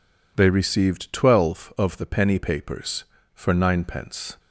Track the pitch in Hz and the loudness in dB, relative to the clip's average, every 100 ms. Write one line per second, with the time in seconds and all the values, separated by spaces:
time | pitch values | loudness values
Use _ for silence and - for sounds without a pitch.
0 | _ _ _ - 95 95 92 - 95 87 | _ _ _ 2 4 4 0 0 0 -2
1 | - - 131 113 82 - - - 95 - | -10 0 4 4 2 -2 -12 -4 -4 -4
2 | 85 - 101 95 - 73 - - - - | -6 0 0 0 -2 -6 -6 -12 -10 -12
3 | - _ _ _ - 90 92 90 85 - | -14 _ _ _ -2 2 2 0 -2 -10
4 | - - - - _ | -12 -16 -16 -18 _